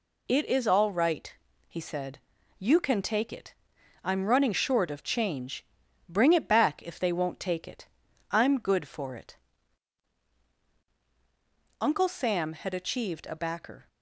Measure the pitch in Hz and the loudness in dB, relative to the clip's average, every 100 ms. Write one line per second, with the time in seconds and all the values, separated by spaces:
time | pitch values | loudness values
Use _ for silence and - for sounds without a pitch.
0 | _ _ - 269 - 262 226 190 214 175 | _ _ 0 0 2 0 2 2 2 2
1 | 170 160 - - _ _ _ 170 - 147 | 0 0 -8 -20 _ _ _ -10 -6 -8
2 | 135 139 _ _ _ _ 190 339 - 214 | -8 -12 _ _ _ _ 2 2 4 0
3 | - 214 226 - - _ _ _ _ _ | 0 -4 -4 -10 -16 _ _ _ _ _
4 | 175 190 190 254 269 190 - 247 170 147 | -4 -2 2 2 2 0 2 2 2 -4
5 | - - 214 139 127 - _ _ _ _ | -4 -2 -2 -4 -8 -10 _ _ _ _
6 | - 175 269 349 - 220 185 - - - | -6 2 6 4 4 4 4 0 -14 -2
7 | 180 175 180 - 185 165 - - - _ | 0 2 0 -2 -4 -4 -6 -18 -20 _
8 | _ _ _ 208 269 269 196 190 147 - | _ _ _ 2 2 2 2 0 0 -8
9 | 135 123 - - _ _ _ _ _ _ | -8 -10 -14 -20 _ _ _ _ _ _
10 | _ _ _ _ _ _ _ _ _ _ | _ _ _ _ _ _ _ _ _ _
11 | _ _ _ _ _ _ _ _ 240 311 | _ _ _ _ _ _ _ _ -2 2
12 | 370 - 233 196 156 156 196 185 - 254 | 0 0 -2 0 -2 -4 -6 -6 -4 -4
13 | 220 160 - 160 165 170 - - _ _ | -4 -6 -8 -6 -6 -6 -10 -18 _ _